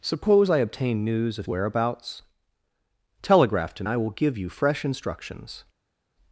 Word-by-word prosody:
"Suppose 200 +4 +3
I 160 - +4
obtain 120 -2 -2
news 115 0 -2
of 100 - -8
whereabouts?" 115 +5 -3 1.0
"Telegraph - - +4
to - - -11
I 120 - -1
will 110 -2 -2
give 145 +1 -1
you 90 -2 -7
fresh 145 +11 -1
instructions." 135 -2 -8
120 Hz, 135 wpm, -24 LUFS, 110-145 Hz, 1.0 s, I